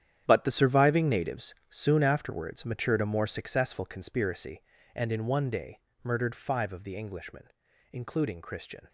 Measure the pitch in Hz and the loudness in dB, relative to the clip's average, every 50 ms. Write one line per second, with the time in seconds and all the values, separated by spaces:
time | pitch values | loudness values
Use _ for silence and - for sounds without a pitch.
0 | _ _ _ _ _ - 117 110 - 135 - - 139 127 131 135 139 147 147 165 | _ _ _ _ _ 6 6 6 6 -2 4 4 4 6 8 6 6 6 6 4
1 | 160 151 120 95 82 - - - - - - _ _ _ - - - 143 151 156 | 2 4 2 2 0 -2 -6 -8 -10 -12 -12 _ _ _ -10 -2 2 4 4 4
2 | 147 135 143 147 - - 110 - 80 82 - - - 117 110 - - 127 113 104 | 4 2 2 0 -2 -6 -6 -6 -6 -6 -8 -8 -6 -6 -6 -2 0 2 2 2
3 | 107 104 107 107 107 104 - - - - - 135 127 - - - 95 - - 95 | 2 0 0 0 0 0 -2 -6 -6 -2 0 0 0 0 -2 -6 -8 -8 -8 -10
4 | 90 - - 127 107 95 87 - - 64 78 - _ _ _ _ - _ _ - | -10 -4 -2 0 0 0 -2 -4 -8 -10 -12 -14 _ _ _ _ -20 _ _ -4
5 | 120 113 113 110 110 117 131 143 143 131 110 90 71 - - _ _ _ _ _ | -2 -2 -2 -2 0 0 0 0 0 0 -2 -4 -6 -8 -16 _ _ _ _ _
6 | - 120 120 117 123 117 110 - - - 135 123 110 98 95 90 104 101 92 101 | -4 -2 -2 0 0 -2 -4 -6 -4 -2 0 0 -2 -4 -4 -10 -10 -8 -8 -8
7 | 110 104 95 82 - - - - - _ _ _ _ _ _ _ _ _ - 123 | -8 -8 -10 -10 -10 -12 -16 -18 -20 _ _ _ _ _ _ _ _ _ -10 -10
8 | 120 - - 160 151 120 90 85 - - - 87 - - - - - - | -10 -4 -2 0 0 0 -2 -8 -10 -8 -8 -8 -8 -10 -12 -14 -14 -20